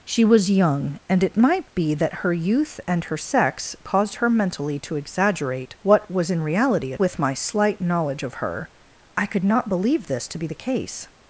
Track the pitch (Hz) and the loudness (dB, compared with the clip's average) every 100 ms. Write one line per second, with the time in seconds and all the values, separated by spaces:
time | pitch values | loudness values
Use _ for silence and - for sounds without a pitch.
0 | - - 220 226 190 190 175 143 143 143 | -2 2 6 6 6 4 4 2 -2 -8
1 | - 185 185 - 254 370 - - 156 151 | 0 2 2 4 4 4 -2 -2 -2 0
2 | 165 - 185 175 165 240 302 - - 175 | -2 0 -2 0 0 0 -2 -6 -4 -4
3 | - 156 - 254 143 - - - - 190 | -2 -8 0 2 2 -2 -12 -14 -2 0
4 | 208 - 240 233 190 - 147 143 - 151 | 0 0 0 2 0 -2 -6 -6 -6 -8
5 | 139 - 202 175 139 131 131 - 196 208 | -6 0 0 0 -4 -4 -8 -6 4 4
6 | - 180 170 170 156 175 269 190 131 131 | 4 -2 0 -2 0 0 2 0 -2 0
7 | 185 - 135 135 - 208 208 - 175 175 | 0 2 -2 -2 -4 0 0 0 0 0
8 | 151 139 131 - 98 87 160 - _ _ | 0 -4 -6 -6 -6 -6 -10 -16 _ _
9 | _ - 196 202 196 226 214 185 208 302 | _ -6 -2 0 2 2 0 -2 0 -2
10 | 175 127 - 160 160 156 247 254 101 - | -2 -6 -6 -8 -8 -6 -4 -4 -4 -12
11 | - _ | -16 _